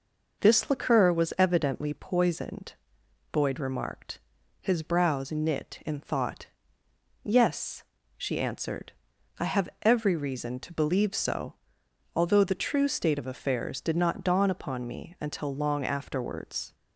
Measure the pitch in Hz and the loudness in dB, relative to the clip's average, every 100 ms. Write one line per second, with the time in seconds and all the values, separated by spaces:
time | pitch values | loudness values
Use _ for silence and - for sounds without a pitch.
0 | _ _ _ _ 208 233 - 269 - 233 | _ _ _ _ 4 4 0 -4 4 6
1 | 180 165 165 - 185 170 147 131 147 147 | 6 4 0 2 2 4 0 -2 -4 -6
2 | - 180 180 170 - - - - _ _ | -2 2 2 0 -6 -8 -14 -20 _ _
3 | _ _ _ 151 143 135 135 127 120 - | _ _ _ 0 2 0 -4 -4 -6 -8
4 | - - _ _ _ _ - 170 156 175 | -16 -18 _ _ _ _ -2 -2 0 2
5 | 175 139 139 156 156 147 - - - 151 | 2 0 -2 -2 0 0 -4 -10 -6 -6
6 | - 143 127 - - _ _ _ _ _ | -2 -2 -2 -4 -18 _ _ _ _ _
7 | _ _ - 233 196 - - - _ _ | _ _ 2 4 4 0 -10 -12 _ _
8 | _ _ - - 123 - - 110 - _ | _ _ -6 -2 -4 -4 -6 -8 -10 _
9 | _ _ _ - 175 175 175 _ 214 240 | _ _ _ -6 -2 0 -2 _ 2 4
10 | 208 170 143 127 120 127 - 165 151 185 | 2 0 -2 -4 -6 -8 -6 -2 2 2
11 | 208 - - - - - _ _ _ _ | 0 -2 -4 -4 -6 -10 _ _ _ _
12 | _ - 170 202 190 190 - 285 277 - | _ -2 4 4 4 0 0 0 0 2
13 | 160 143 131 123 - 123 - 135 - 160 | 0 0 -4 -4 -2 -2 -2 -4 -2 2
14 | 175 - - 185 196 185 - 127 120 131 | 0 0 0 2 2 0 -4 -6 -6 -8
15 | 160 - 147 - 147 135 147 147 135 139 | -12 -8 -8 -4 -6 -2 -2 0 -2 -4
16 | - 139 120 80 - - - _ _ | -4 -4 -4 -6 -8 -10 -12 _ _